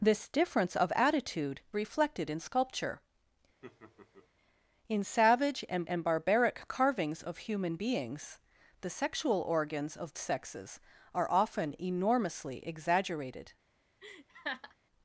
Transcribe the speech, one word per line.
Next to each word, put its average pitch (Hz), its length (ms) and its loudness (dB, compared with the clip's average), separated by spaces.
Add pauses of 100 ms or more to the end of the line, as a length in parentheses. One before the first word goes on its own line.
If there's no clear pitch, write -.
This 208 240 4
difference 269 480 2
of 180 200 4
attitude 208 680 2 (120)
reflected 214 560 0
in 156 120 -4
sculpture. - 600 -2 (1900)
In 208 140 0
savage 247 680 4
and 175 180 -2
and 170 160 -2
barbaric 180 640 2
carvings 208 560 0
of 175 160 -8
human 190 380 -2
beings, 165 640 -4 (400)
the 185 100 -4
sexual 269 520 -2
organs 151 540 -2
of - 220 -8
sexes - 640 -6 (340)
are 170 160 0
often 180 500 0
enormously 180 840 0
exaggerated. 160 840 -2 (1500)